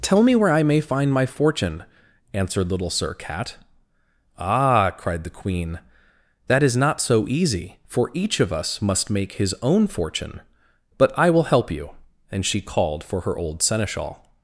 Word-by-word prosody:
"Tell 200 +2 +5
me 250 +1 +6
where 210 -4 +5
I 155 +1 +4
may 150 0 +4
find 140 -1 0
my 130 -1 +2
fortune," 130 - -1 0.5
answered 95 -1 -2
Little 90 -2 -3
Sir 85 - -2
Cat. - - -9 0.8
"Ah!" 125 -7 +3
cried 85 -1 -5
the 90 - -10
Queen, 85 -2 -6 0.7
"that 130 +4 +4
is 125 -3 +3
not 150 +3 +2
so 115 -7 +2
easy. 135 - -1
For 120 - -1
each 210 +6 -1
of - - +2
us - - -3
must 95 -1 +1
make 100 -2 -3
his 95 -2 -1
own 205 +5 +3
fortune. 85 - -6 0.6
But 135 - +5
I 170 +3 +6
will 165 -2 +3
help 120 -8 +4
you," 75 -3 -8 0.4
and 95 -1 -3
she 100 0 0
called 75 -3 -2
for - - -5
her - - -4
old 80 -2 -7
seneschal. 110 -3 -1
120 Hz, 175 wpm, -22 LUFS, 95-150 Hz, 0.8 s, me